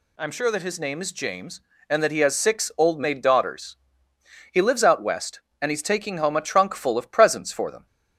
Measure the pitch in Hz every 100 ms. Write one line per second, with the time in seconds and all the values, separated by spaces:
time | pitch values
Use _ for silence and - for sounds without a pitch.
0 | _ - 151 147 240 208 180 160 143 147
1 | 190 - 127 90 92 - _ _ _ 151
2 | 151 151 143 139 214 220 - - 165 156
3 | 147 139 131 131 95 67 - _ _ _
4 | _ _ _ - - 180 208 254 208 143
5 | 104 87 - - _ _ 147 147 - 208
6 | 208 180 151 151 - 190 196 - 135 113
7 | - - 220 104 90 - 90 64 _ _
8 | _